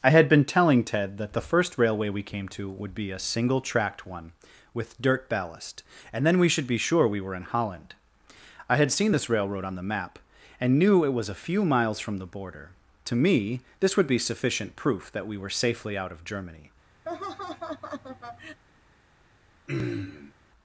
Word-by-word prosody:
I 130 - +8
had 160 +2 +9
been 150 -3 +7
telling 150 -6 +5
Ted 100 -2 -4
that 105 -1 -7
the - - -1
first 175 0 +1
railway 110 -3 +2
we 100 0 -5
came 100 -1 -8
to 95 0 -9
would 95 -1 -11
be 105 -3 -6
a 95 - -8
single 125 +6 0
tracked 110 -7 -2
one, 85 -3 -13 0.4
with 115 -1 -8
dirt 130 -1 +1
ballast, 95 -7 -6 0.3
and 140 - -2
then 170 +3 +6
we 175 -1 +6
should 160 -2 +2
be 120 -2 0
sure 165 +6 +4
we 105 -2 -3
were 95 0 -7
in 90 - -9
Holland. 110 -5 -4 0.7
I - - +4
had 145 -3 +4
seen 210 +8 +3
this - - +1
railroad 100 -4 -1
on 95 0 -6
the 90 - -10
map, 100 -2 -5 0.4
and 125 +2 +3
knew 185 -1 +6
it 140 - +1
was 115 -5 -2
a 105 - -7
few 190 - -1
miles 115 -7 +2
from 105 -3 -5
the 95 - -11
border. 95 0 -13 0.4
To - - -3
me, 125 - +2 0.2
this 190 0 +2
would 195 - +5
be 125 -3 +2
sufficient 120 - -2
proof - - -2
that - - -6
we 110 -1 -8
were 100 0 -10
safely 115 -1 -1
out 95 -1 -6
of 85 0 -18
Germany. 85 -6 -11
110 Hz, 185 wpm, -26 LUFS, 100-130 Hz, 0.7 s, had